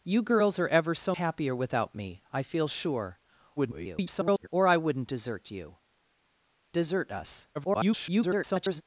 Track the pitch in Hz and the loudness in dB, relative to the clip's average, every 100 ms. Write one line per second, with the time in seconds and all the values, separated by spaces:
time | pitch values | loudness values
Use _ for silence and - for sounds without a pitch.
0 | 175 214 220 226 208 185 170 165 160 160 | 2 0 4 4 4 2 4 4 4 -2
1 | - 180 170 - 143 127 127 123 107 104 | -2 0 -2 0 -2 0 0 0 -2 -4
2 | 95 90 _ 131 135 165 151 - 170 127 | -8 -10 _ -6 -4 -2 -2 -2 -4 -2
3 | 95 - _ _ _ 147 131 80 - 87 | -4 -10 _ _ _ -2 -2 -2 -8 -6
4 | 180 - 185 202 - 175 185 170 160 135 | -4 -2 0 0 0 4 6 6 2 -2
5 | 120 127 120 104 - 98 78 87 _ _ | -4 -6 -6 -8 -8 -10 -12 -18 _ _
6 | _ _ _ _ _ _ _ 170 165 185 | _ _ _ _ _ _ _ -2 0 -2
7 | - 98 80 - - 151 143 202 190 220 | -2 -6 -10 -16 -10 -8 -2 2 2 2
8 | - 190 180 202 - 190 196 160 | 0 2 2 0 0 0 0 -4